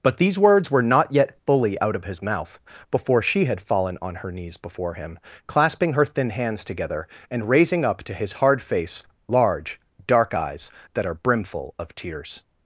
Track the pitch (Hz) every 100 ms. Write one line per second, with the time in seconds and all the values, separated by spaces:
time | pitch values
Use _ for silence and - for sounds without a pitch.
0 | 127 127 180 190 208 202 170 135 117 131
1 | 160 139 139 _ - 139 113 95 107 101
2 | 90 92 101 104 - - _ - - 131
3 | - 123 - 202 151 101 - 101 92 90
4 | 90 90 95 90 85 - 87 - 87 82
5 | 80 87 - - - 151 156 - 175 139
6 | 147 - 123 104 120 107 - 90 80 78
7 | - - - 123 107 139 165 175 127 98
8 | - 98 104 - 135 135 - 98 82 -
9 | _ _ - 123 110 78 78 - _ _
10 | - 120 113 92 73 71 - - - -
11 | 95 80 127 117 95 85 67 - 82 -
12 | 90 78 - - _ _